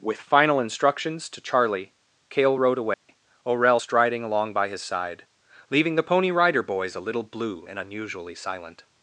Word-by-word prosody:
With 110 +1 -3
final 145 -1 +5
instructions 140 +7 -1
to - - -14
Charlie, 110 -7 0 0.4
Cale 135 -1 +3
rode 130 -1 +2
away, 110 -3 -5 0.3
O'Rell 120 0 +4
striding 120 0 +2
along 105 -1 -2
by 100 0 0
his - - -9
side, 90 -1 -6 0.5
leaving 160 +4 +3
the 160 - +3
Pony 185 +1 +2
Rider 175 0 +4
Boys 95 -2 -4
a - - -8
little 115 +1 -4
blue 110 +1 -8
and - - -12
unusually 100 -3 -9
silent. 85 -2 -10
115 Hz, 165 wpm, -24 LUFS, 100-140 Hz, 0.5 s, final